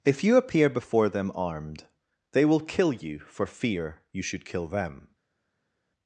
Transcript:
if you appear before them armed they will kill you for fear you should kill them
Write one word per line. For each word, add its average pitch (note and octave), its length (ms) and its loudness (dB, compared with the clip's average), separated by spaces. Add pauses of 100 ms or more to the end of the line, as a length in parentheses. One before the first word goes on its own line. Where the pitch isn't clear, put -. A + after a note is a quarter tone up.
if C#3 200 2
you A3 120 4
appear F3 320 4
before A2+ 420 0
them G2 260 -4
armed D#2 480 -6 (480)
they C3+ 120 4
will D3+ 160 4
kill D#3 320 0
you D#2+ 280 -10
for - 260 -6
fear F2 560 -4 (100)
you F#2 120 -6
should - 220 -8
kill F2 200 -6
them D#2+ 440 -8 (960)